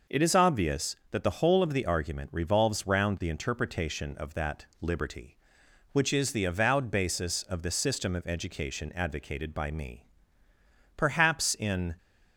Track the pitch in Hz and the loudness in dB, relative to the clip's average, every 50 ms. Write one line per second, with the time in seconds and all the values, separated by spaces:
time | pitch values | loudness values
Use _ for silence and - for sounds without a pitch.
0 | _ _ - 139 160 170 - 190 180 185 151 110 87 76 71 82 - - - _ | _ _ 0 2 2 6 6 6 6 6 4 4 2 2 0 -2 -4 -6 -8 _
1 | _ _ - 104 - 104 - - 160 165 185 190 185 156 139 135 - 87 87 80 | _ _ -6 0 0 0 0 2 4 4 4 4 4 2 0 -2 0 2 0 0
2 | 76 76 73 69 69 - - 82 85 80 104 107 110 113 107 - - 95 98 95 | 0 -2 -6 -8 -8 -6 -4 -4 0 4 4 4 4 4 2 -2 0 2 4 4
3 | 101 104 101 - - 82 78 76 - 120 120 - 123 - - - 82 76 - - | 4 2 0 0 -2 -4 -4 -2 -2 -4 -2 -2 -4 -4 -2 -4 -4 -2 -4 -6
4 | 78 71 71 - 78 76 - 85 78 76 73 - - _ _ _ - 82 85 78 | -6 -8 -6 -8 -10 -8 -6 -4 -4 -4 -6 -8 -14 _ _ _ -2 -2 -2 -2
5 | 76 69 - 67 58 62 _ _ _ _ _ _ _ _ _ - _ _ _ 139 | -2 -6 -6 -12 -16 -16 _ _ _ _ _ _ _ _ _ -20 _ _ _ 0
6 | 135 - 147 139 139 120 - 113 95 90 87 98 110 120 135 143 131 107 101 101 | 2 2 2 0 0 0 0 0 0 0 2 2 2 4 2 2 0 0 0 0
7 | 92 85 - - 92 85 - - - - 95 85 85 87 - - - 139 127 - | 0 0 0 -2 -2 -4 -4 -4 -4 -4 -6 -4 -4 -4 -2 0 0 -2 -2 0
8 | - 101 90 87 - 82 85 85 - 90 - - 78 67 - - 78 76 - 87 | -2 -2 -2 -2 -2 -4 -4 -4 -6 -8 -6 -6 -6 -6 -4 -6 -8 -8 -4 -4
9 | 90 82 71 73 - - 76 69 78 78 78 80 76 73 76 78 71 64 58 64 | -4 -2 -4 -6 -8 -6 -6 -6 -6 -6 -4 -4 -4 -4 -4 -6 -8 -10 -12 -16
10 | _ _ _ _ _ _ _ _ _ _ _ _ _ _ _ _ _ _ _ - | _ _ _ _ _ _ _ _ _ _ _ _ _ _ _ _ _ _ _ -2
11 | 165 143 127 165 160 160 156 - - - - - 110 104 95 90 90 87 82 - | -2 0 4 4 4 4 4 2 -2 -2 0 0 0 0 0 0 0 -2 -4 -8
12 | _ _ _ _ _ _ _ | _ _ _ _ _ _ _